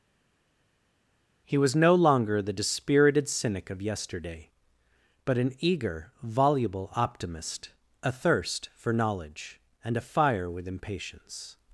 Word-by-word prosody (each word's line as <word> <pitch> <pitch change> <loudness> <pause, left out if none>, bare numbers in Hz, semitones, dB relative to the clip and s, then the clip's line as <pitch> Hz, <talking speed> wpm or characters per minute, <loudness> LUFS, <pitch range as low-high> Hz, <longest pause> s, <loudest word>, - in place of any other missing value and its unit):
He 145 - -1
was 140 -1 +3
no 165 +2 +7
longer 130 -12 +5
the 105 0 -5
dispirited 145 +7 +4
cynic 115 -11 -2
of 95 0 -9
yesterday, 85 -6 -7 0.8
but 130 -2 +1
an 125 +1 0
eager, 115 - -2
voluble 115 -6 +1
optimist 85 -9 -5 0.3
athirst - - 0
for 120 - -3
knowledge 100 -9 -4 0.2
and 120 +1 -3
afire 115 - +1
with 90 +1 -10
impatience. 95 +1 -10
110 Hz, 105 wpm, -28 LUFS, 95-140 Hz, 0.8 s, no